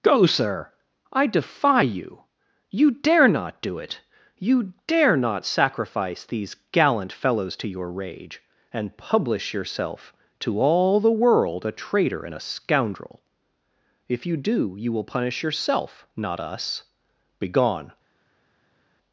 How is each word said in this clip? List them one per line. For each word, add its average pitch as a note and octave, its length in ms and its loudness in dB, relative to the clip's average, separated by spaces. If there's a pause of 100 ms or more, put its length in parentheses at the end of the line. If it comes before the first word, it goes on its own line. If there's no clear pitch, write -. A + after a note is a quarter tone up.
Go, A#3 220 6
sir! G2+ 460 -2 (420)
I C#4 140 0
defy A3+ 560 2
you! G#2 420 -4 (460)
You C4 220 4
dare D4+ 360 4
not G#2 320 0
do F#2 180 -6
it! D2+ 220 -12 (380)
You G#3+ 340 0 (140)
dare D4+ 320 2
not A2 260 0
sacrifice G#2+ 800 -2
these G#2 300 -6 (180)
gallant B2 400 2
fellows G#2+ 460 -2
to - 100 -8
your F2+ 220 -6
rage, F2+ 540 -10 (280)
and G#2+ 240 -6
publish B2+ 580 0
yourself F2+ 600 -6 (260)
to G#2 200 -2
all F3+ 400 2
the A3 120 4
world C#3 540 2
a G#2+ 60 -2
traitor A#2+ 520 -2
and E2 120 -10
a - 40 -10
scoundrel! - 840 -4 (840)
If B2 180 -4
you E3+ 120 0
do, C#3 400 0
you A#2 140 -4
will A2 120 -2
punish B2 380 -4
yourself, - 640 -4 (100)
not F2+ 260 -4
us! - 420 -8 (560)
Begone!" F#2 540 -2 (1200)